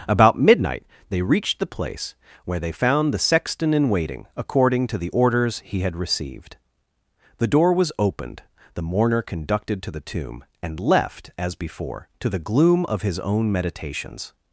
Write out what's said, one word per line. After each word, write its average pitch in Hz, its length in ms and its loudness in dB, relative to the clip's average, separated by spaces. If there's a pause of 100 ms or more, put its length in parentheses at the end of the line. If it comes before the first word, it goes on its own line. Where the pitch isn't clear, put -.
About 110 320 6
midnight, 131 460 4 (240)
they 92 120 0
reached 139 380 0
the 190 80 -4
place, - 480 -8 (300)
where 90 140 -2
they 82 120 -4
found 139 420 0
the 104 60 -2
sexton - 540 0
in 147 160 2
waiting, 73 360 -2 (100)
according 127 520 2
to 113 100 -4
the 85 120 -4
orders 120 500 2
he - 220 -4
had 90 140 -2
received. 73 640 -6 (800)
The 117 100 0
door 160 260 4
was 175 260 2
opened, 71 440 -2 (300)
the 87 80 -6
mourner 110 400 2
conducted 95 600 -4
to - 80 -8
the 76 100 -8
tomb, 60 420 -8 (180)
and 80 180 -6
left, - 600 0
as 90 180 -4
before, 73 540 -8 (100)
to 117 100 -2
the 92 100 -2
gloom 160 460 2
of 104 160 -4
his 90 180 -2
own 107 320 0
meditations. 82 840 -6 (200)